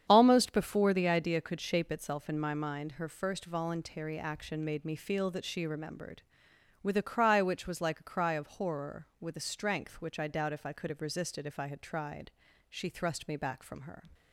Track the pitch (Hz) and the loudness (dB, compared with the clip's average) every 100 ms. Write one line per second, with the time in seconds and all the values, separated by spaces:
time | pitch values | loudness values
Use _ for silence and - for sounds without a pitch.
0 | - 214 247 247 - 214 - 208 202 185 | 10 10 12 8 6 0 2 4 4 4
1 | 175 170 170 165 - 165 - 175 165 156 | 4 4 2 -2 -2 -8 0 0 0 -6
2 | - 143 - 151 151 147 151 143 151 139 | -4 -6 -4 -2 -2 -2 -4 -4 -8 -8
3 | 160 - 190 190 175 170 165 170 - - | -10 -4 -4 -4 -6 -4 -2 -4 -6 -8
4 | 156 156 156 151 - 156 156 151 156 156 | -6 -6 -6 -8 -8 -4 -4 -4 -4 -8
5 | - 196 190 180 - - 160 151 156 - | -4 -2 0 -2 -6 -6 -4 -6 -8 -12
6 | - - _ _ _ _ _ _ 196 202 | -14 -14 _ _ _ _ _ _ 0 0
7 | - - 226 208 185 180 - 170 165 156 | 0 4 6 6 4 0 -4 -2 -2 -2
8 | - - 170 156 147 - 190 147 143 - | -6 0 0 0 -4 -6 -4 -4 -6 -10
9 | - _ 170 156 - - 208 180 - - | -16 _ -10 -8 -8 -4 -2 -2 -6 -10
10 | 165 - 151 156 151 147 143 147 165 147 | -8 -4 -4 -2 -2 -4 -8 -8 -8 -6
11 | 151 170 175 - 143 - 143 143 - 165 | -4 -4 -4 -6 -8 -8 -8 -8 -8 -6
12 | 147 151 - _ _ _ _ - 175 - | -6 -10 -14 _ _ _ _ -8 -8 -2
13 | 175 - - 147 139 - - 147 135 - | -4 -4 -6 -4 -4 -6 -12 -14 -14 -16
14 | - - _ | -20 -20 _